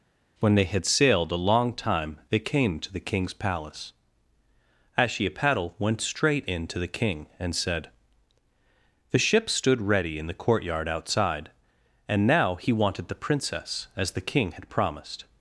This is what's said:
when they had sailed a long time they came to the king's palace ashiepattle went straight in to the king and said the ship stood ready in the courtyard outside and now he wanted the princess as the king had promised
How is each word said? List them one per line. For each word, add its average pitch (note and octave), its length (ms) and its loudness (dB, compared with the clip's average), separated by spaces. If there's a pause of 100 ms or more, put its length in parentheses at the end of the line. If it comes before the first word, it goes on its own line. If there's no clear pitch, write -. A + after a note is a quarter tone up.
(380)
when G#2+ 140 6
they G2+ 120 6
had F2+ 200 -2
sailed F#2+ 460 4
a F2 140 -2
long A#2 280 4
time D#2 460 -2 (100)
they A2 100 2
came G#2+ 400 0
to - 140 -10
the F#2 60 -6
king's F#2 340 -2
palace E2+ 600 -6 (1000)
ashiepattle A2 840 0
went A2 200 0
straight - 460 -2
in E2+ 220 -4
to - 120 -6
the F2 80 -2
king E2+ 400 -4 (120)
and F2 160 -4
said E2+ 340 -4 (1200)
the C3 80 4
ship A3 300 2
stood C3 320 2
ready F#2 380 0
in D#2 80 -6
the E2 60 -6
courtyard E2+ 560 0
outside D#2+ 600 -2 (580)
and G#2 200 2
now B2 280 2
he - 160 -2
wanted G2+ 360 0
the - 80 -6
princess - 720 -6 (100)
as G2 140 -2
the F#2 100 -4
king G#2 300 0
had - 180 -16
promised D#2+ 560 -4 (160)